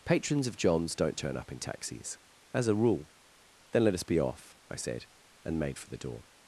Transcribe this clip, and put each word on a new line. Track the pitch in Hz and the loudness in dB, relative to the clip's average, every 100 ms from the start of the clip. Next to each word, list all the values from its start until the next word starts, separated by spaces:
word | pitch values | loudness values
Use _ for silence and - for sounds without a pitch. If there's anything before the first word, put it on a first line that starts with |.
Patrons | - 165 - 147 127 | 2 0 2 0 0
of | - | 2
John's | 98 82 82 | 4 4 2
don't | - 80 - | 0 0 0
turn | 73 64 | -4 -4
up | - | -8
in | 64 | -10
taxis, | - - - 58 - - - - - | -8 -8 -10 -10 -12 -14 -18 -20 -6
as | 127 117 | 0 2
a | |
rule!" | 104 117 80 76 - - - - - - | 4 4 2 -4 -20 -20 -20 -20 -20 0
"Then | 117 | 4
let | 110 | 4
us | 90 | 2
be | - 85 | 2 2
off," | 65 - - - - | 2 -2 -16 -20 -12
I | |
said, | - - 58 - - - - | -8 -6 -6 -10 -20 -20 -12
and | - 80 | -4 -2
made | 71 65 | -2 -6
for | - | -12
the | 64 | -10
door. | 67 57 - - | -10 -10 -14 -20